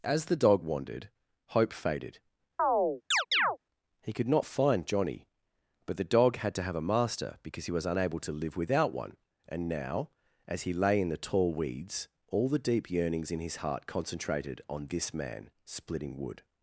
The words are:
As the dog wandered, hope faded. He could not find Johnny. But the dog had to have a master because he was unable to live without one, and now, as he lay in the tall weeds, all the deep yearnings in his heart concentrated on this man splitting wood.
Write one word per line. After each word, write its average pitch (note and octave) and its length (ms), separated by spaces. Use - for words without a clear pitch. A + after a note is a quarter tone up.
As D#3 220
the F3+ 100
dog G#2 300
wandered, C#2 460
hope A2+ 260
faded. - 460
He A2 100
could A2+ 160
not D3 180
find C3 420
Johnny. F#2 400
But F#2 120
the F#2+ 60
dog A#2+ 340
had G#2 180
to F#2 80
have F2+ 120
a D#2+ 120
master A2+ 560
because - 220
he F2 60
was E2+ 140
unable F2+ 340
to D#2+ 120
live D2+ 240
without A#2+ 360
one, A#1+ 240
and E2+ 200
now, D#2+ 420
as F2 160
he F#2 100
lay G2 260
in F2+ 100
the D#2+ 80
tall F#2 360
weeds, D2+ 540
all A2+ 180
the C#3+ 100
deep A#2+ 320
yearnings E2 400
in E2 100
his E2 180
heart D2 280
concentrated D2+ 840
on D2 200
this - 260
man A#1 380
splitting C#2 520
wood. C2 260